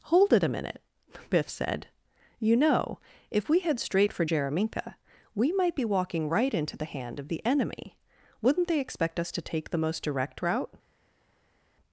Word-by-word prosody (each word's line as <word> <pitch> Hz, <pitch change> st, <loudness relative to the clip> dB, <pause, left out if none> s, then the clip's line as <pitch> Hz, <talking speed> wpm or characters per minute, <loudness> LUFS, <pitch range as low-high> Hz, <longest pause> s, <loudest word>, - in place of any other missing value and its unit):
"Hold 370 Hz, +5 st, +6 dB
it -, -, +7 dB
a -, -, +3 dB
minute," -, -, -5 dB, 0.5 s
Biff -, -, +2 dB
said. -, -, -4 dB, 0.5 s
"You 225 Hz, 0 st, +4 dB
know, 300 Hz, +5 st, +3 dB, 0.3 s
if 210 Hz, +3 st, -1 dB
we 330 Hz, +3 st, +6 dB
head 315 Hz, -8 st, 0 dB
straight 200 Hz, 0 st, +3 dB
for 170 Hz, -, 0 dB
Jaraminka, 160 Hz, +5 st, -1 dB, 0.4 s
we 250 Hz, -, +2 dB
might 360 Hz, -3 st, +2 dB
be 260 Hz, -, 0 dB
walking 180 Hz, -6 st, 0 dB
right 235 Hz, -, +2 dB
into 150 Hz, -2 st, -2 dB
the 155 Hz, -, -4 dB
hand 135 Hz, -4 st, -7 dB
of 140 Hz, +1 st, -8 dB
the 165 Hz, -, -4 dB
enemy. 265 Hz, +4 st, -1 dB, 0.4 s
Wouldn't 345 Hz, +9 st, +3 dB
they 315 Hz, -4 st, +2 dB
expect 165 Hz, -10 st, -3 dB
us 170 Hz, -, -2 dB
to -, -, -2 dB
take 160 Hz, 0 st, -5 dB
the 170 Hz, -, 0 dB
most 160 Hz, 0 st, -1 dB
direct 140 Hz, -2 st, -3 dB
route?" -, -, 0 dB
200 Hz, 175 wpm, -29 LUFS, -, 0.5 s, it